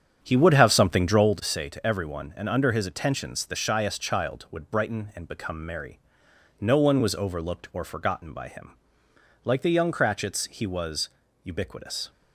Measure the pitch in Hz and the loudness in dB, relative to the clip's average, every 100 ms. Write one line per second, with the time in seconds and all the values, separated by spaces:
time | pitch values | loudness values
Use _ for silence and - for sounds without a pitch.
0 | _ _ - 127 175 139 117 - 98 101 | _ _ 0 6 8 8 8 8 4 4
1 | 87 104 107 92 - 90 73 - 113 98 | 4 6 4 2 -4 -6 -8 -4 -4 -4
2 | 78 71 71 - 104 120 135 110 92 - | -6 -8 -10 -8 -2 2 2 0 -2 -2
3 | 143 139 65 62 - - - 110 104 - | -2 -2 -6 -10 -8 -6 -2 0 -2 -4
4 | - 104 80 - - 85 80 107 107 113 | -4 -2 -2 -8 -14 -14 -4 -2 -2 -6
5 | 104 - 82 85 - 80 80 80 69 - | -8 -12 -12 -10 -10 -8 -8 -10 -12 -18
6 | _ _ _ _ _ _ 101 147 143 139 | _ _ _ _ _ _ 2 4 4 4
7 | 110 - 98 87 82 87 - 92 82 85 | 2 0 -4 -4 -6 -8 -8 -10 -8 -4
8 | 98 92 82 62 62 - - _ _ _ | -2 -4 -8 -14 -14 -16 -20 _ _ _
9 | _ _ _ _ 117 135 175 170 170 - | _ _ _ _ -2 0 2 2 2 2
10 | 117 101 101 - - - 104 90 82 76 | 0 0 -4 -6 -8 -6 -4 -4 -4 -6
11 | - _ _ _ - 87 - - - - | -8 _ _ _ -10 -6 -6 -10 -12 -10
12 | - _ _ | -10 _ _